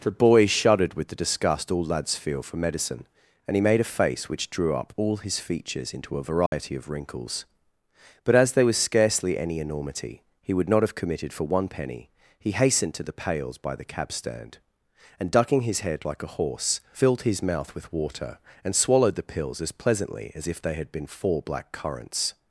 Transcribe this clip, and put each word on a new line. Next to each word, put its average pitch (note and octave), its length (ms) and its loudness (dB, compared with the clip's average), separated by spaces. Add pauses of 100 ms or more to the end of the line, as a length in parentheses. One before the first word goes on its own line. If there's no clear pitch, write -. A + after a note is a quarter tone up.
The A2 240 2
boy A#2 220 10
shuddered G2 480 4
with D#2 140 -4
the - 60 -10
disgust E2 560 -2
all F2 120 0
lads D#2 320 -2
feel C#2+ 260 -4
for - 160 -10
medicine, D#2 480 -4 (400)
and - 100 -2
he G2 60 4
made G#2+ 180 6
a - 160 -2
face D2+ 320 0
which - 220 -6
drew E2 260 0
up - 220 -6
all G#2+ 200 0
his G2+ 220 -6
features - 540 -6
into C#2 240 -8
a C#2 60 -4
variety D#2+ 500 0
of C2 160 -8
wrinkles, C#2+ 560 -8 (800)
but A#2 100 4
as B2+ 200 6
there B2+ 120 6
was A#2 120 2
scarcely G#2+ 600 2
any E2 220 -2
enormity D2 640 -6 (180)
he G2 140 -2
would F2+ 120 2
not G#2+ 140 4
have G#2+ 140 0
committed D#2+ 360 -4
for - 140 -4
one F#2 220 0
penny, B1 420 -8 (300)
he A2 100 -2
hastened G#2 460 2
to - 80 -10
the D#2 100 -8
pails C#2+ 460 -4
by C2+ 160 -6
the - 100 -12
cab - 260 -6
stand, A#1 460 -10 (600)
and F#2 100 -4
ducking A#2+ 320 4
his A#2 200 -2
head D#2+ 220 -4
like D2+ 200 -6
a E2 100 -12
horse, - 480 -2 (100)
filled B2+ 300 2
his G2+ 220 -2
mouth E2+ 320 -4
with - 180 -12
water, D2+ 460 -6 (240)
and F#2+ 120 -4
swallowed B2+ 380 4
the - 160 -8
pills C#2+ 320 -6
as D#2+ 100 -6
pleasantly G2+ 600 -2
as D#2 140 -8
if E2 120 -6
they E2 140 -4
had D#2 180 -6
been D2+ 140 -8
four D#2+ 380 -2
black C2+ 280 -8
currants. - 600 -6 (180)